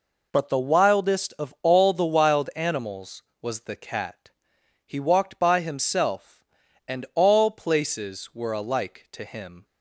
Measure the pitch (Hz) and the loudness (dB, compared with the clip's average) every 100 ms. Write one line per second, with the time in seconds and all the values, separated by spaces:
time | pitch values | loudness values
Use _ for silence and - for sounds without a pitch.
0 | _ _ _ 147 135 131 131 160 202 208 | _ _ _ -4 0 -4 2 4 4 4
1 | 190 196 - - 143 _ 165 180 196 175 | 0 -2 -4 -8 -10 _ 4 6 4 2
2 | 165 156 156 147 139 - 170 151 113 98 | 2 4 4 2 -2 -4 -4 -4 -6 -10
3 | 95 - _ _ 120 110 - 104 - 113 | -14 -20 _ _ -8 -8 -10 -12 -6 -6
4 | 90 - _ _ _ _ _ _ _ 139 | -6 -12 _ _ _ _ _ _ _ -6
5 | 139 180 190 - 175 180 165 139 - 190 | 2 2 0 -2 2 2 -2 -6 -4 -2
6 | 139 98 _ _ _ _ _ _ - 131 | -2 -4 _ _ _ _ _ _ -12 -10
7 | 127 - 190 214 220 214 170 156 147 - | -6 2 4 4 2 -2 0 0 0 -6
8 | 101 95 - 117 117 107 104 131 98 - | -8 -10 -16 -8 -6 -4 -2 -4 -4 -12
9 | _ - 104 113 92 87 _ _ | _ -16 -12 -12 -12 -16 _ _